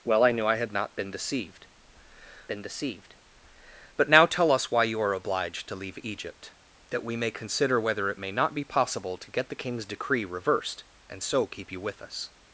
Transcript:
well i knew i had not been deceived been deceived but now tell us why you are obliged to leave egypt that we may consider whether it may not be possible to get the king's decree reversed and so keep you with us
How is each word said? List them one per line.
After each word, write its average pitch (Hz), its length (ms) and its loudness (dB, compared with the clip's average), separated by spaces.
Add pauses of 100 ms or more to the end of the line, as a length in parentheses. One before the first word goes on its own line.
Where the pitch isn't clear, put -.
well 113 200 6
i 123 80 8
knew 113 140 0
i 110 100 4
had 113 160 -4
not 101 240 -2
been 98 160 -6
deceived 95 560 -8 (800)
been 104 160 -8
deceived 107 540 -10 (800)
but 143 120 4
now 156 180 10
tell 170 240 2
us 131 200 2
why 117 140 6
you 110 160 0
are 101 120 2
obliged 92 560 -4
to 104 60 -6
leave 95 280 -8
egypt - 500 -10 (380)
that 123 140 -4
we 117 120 -4
may 117 140 -2
consider 127 480 2
whether 104 300 0
it 101 100 -4
may 95 120 -6
not 131 240 0
be 147 100 -6
possible 95 520 -2
to - 140 -18
get 127 180 -2
the 139 60 -8
king's 120 300 -6
decree 110 400 -4
reversed 90 600 -2 (240)
and 95 140 -12
so 127 240 0
keep - 240 -12
you 92 80 -10
with 101 240 -8
us - 280 -12 (220)